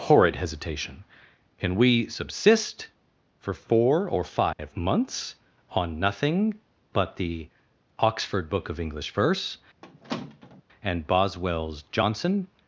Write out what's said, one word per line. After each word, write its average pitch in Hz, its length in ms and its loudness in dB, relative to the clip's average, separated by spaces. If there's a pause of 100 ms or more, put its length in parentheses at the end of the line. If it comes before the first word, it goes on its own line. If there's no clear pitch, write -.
Horrid 92 320 6
hesitation: 78 640 -6 (560)
can 92 160 -2
we 120 320 4
subsist - 800 2 (500)
for - 160 -6
four 131 560 2
or 92 140 0
five 82 520 -4
months 127 600 -2 (340)
on 82 300 -2
nothing 160 560 0 (360)
but - 260 0
the 85 340 -6 (480)
"Oxford 101 500 0
Book 95 180 -2
of 80 120 -8
English 78 320 -6
Verse" 156 480 -2 (1200)
and 87 240 -2
Boswell's 87 760 0
Johnson? 175 680 0 (200)